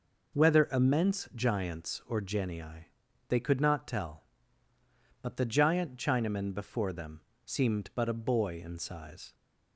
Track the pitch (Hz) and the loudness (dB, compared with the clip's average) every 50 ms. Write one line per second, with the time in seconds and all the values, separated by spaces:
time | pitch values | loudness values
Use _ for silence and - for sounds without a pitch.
0 | _ _ _ _ _ _ - 143 156 165 151 156 147 - 131 131 127 131 139 156 | _ _ _ _ _ _ 2 4 4 8 8 6 6 6 4 4 4 6 4 4
1 | 180 196 190 - - - - 117 120 120 107 98 92 87 82 82 82 - - - | 2 2 0 -2 -8 -12 -8 -2 0 0 2 0 -2 -2 -4 -6 -8 -10 -10 -10
2 | - - 120 107 101 92 101 104 95 92 85 82 80 78 78 80 80 _ _ _ | -6 -4 -2 -2 -2 0 -2 -2 -2 -2 -4 -6 -8 -10 -12 -14 -16 _ _ _
3 | _ _ _ _ _ _ 131 123 123 - 139 131 147 151 147 143 - - - 107 | _ _ _ _ _ _ 0 0 2 2 2 2 4 2 2 0 -2 -6 -4 -4
4 | 87 78 76 - _ _ _ _ _ _ _ _ _ _ _ _ _ _ _ _ | -4 -6 -10 -16 _ _ _ _ _ _ _ _ _ _ _ _ _ _ _ _
5 | _ _ _ _ - 123 - - 127 117 110 143 147 156 175 180 180 139 127 123 | _ _ _ _ -8 -8 -2 -2 -2 2 4 4 4 4 4 0 -2 -4 -6 -6
6 | - 151 131 123 113 107 104 101 98 101 95 101 98 - - 117 104 95 90 82 | -2 0 0 0 0 0 -2 -2 -2 -2 -4 -4 -8 -4 -2 -2 -2 -2 -2 -6
7 | 80 78 78 78 _ _ _ _ _ - - - 131 117 107 104 101 - _ 123 | -8 -10 -12 -16 _ _ _ _ _ -8 -2 0 2 2 2 0 -4 -4 _ -2
8 | 120 117 113 117 110 127 123 117 104 92 85 85 87 85 87 85 - - 92 82 | -2 -2 -2 -2 -2 0 2 2 0 0 -4 -8 -8 -8 -8 -8 -8 -10 -10 -10
9 | 76 76 78 - - - _ _ _ _ _ _ _ _ _ | -12 -12 -14 -16 -18 -20 _ _ _ _ _ _ _ _ _